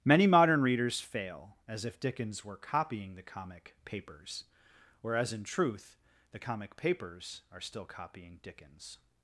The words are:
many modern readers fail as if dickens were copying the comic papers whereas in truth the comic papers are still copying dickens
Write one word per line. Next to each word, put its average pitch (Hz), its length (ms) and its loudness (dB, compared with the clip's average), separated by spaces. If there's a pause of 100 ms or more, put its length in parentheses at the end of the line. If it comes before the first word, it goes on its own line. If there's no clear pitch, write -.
many 160 220 8
modern 170 360 8
readers 123 380 2
fail 92 580 -8 (100)
as 110 180 -6
if 117 140 -8
dickens 117 440 -4
were 101 140 -12
copying 110 560 -4
the 92 80 -16
comic 92 540 -14 (100)
papers - 600 -12 (560)
whereas 113 300 0
in 107 120 -8
truth 113 520 -2 (360)
the 107 80 -12
comic 107 400 -8
papers 95 640 -6 (100)
are 90 80 -16
still 98 240 -12
copying 87 580 -16
dickens 80 540 -18 (280)